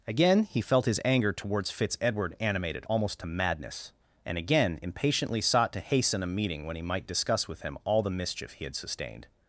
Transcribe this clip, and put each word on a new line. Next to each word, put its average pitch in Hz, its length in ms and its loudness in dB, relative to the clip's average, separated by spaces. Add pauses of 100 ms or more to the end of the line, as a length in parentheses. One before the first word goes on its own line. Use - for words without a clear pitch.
Again 180 360 6
he 127 180 0
felt 127 260 4
his 110 180 2
anger 123 260 4
towards 101 380 -2
Fitz - 320 -2
Edward 104 380 0
animated 90 460 -2
almost 107 340 0
to 90 60 -8
madness; 82 680 -2 (320)
and 85 140 -4
again 95 440 2
impatiently 113 600 -2
sought - 320 2
to 95 80 -4
hasten 113 420 0
a 90 120 -2
meeting 87 280 -2
when 82 140 -6
he 82 40 -8
might 87 240 -4
discuss - 440 -2
with 80 140 -10
him 76 200 -6
all 107 180 2
the 98 80 0
mischief - 440 -6
he - 100 -10
had 69 120 -8
sustained. 57 520 -10 (220)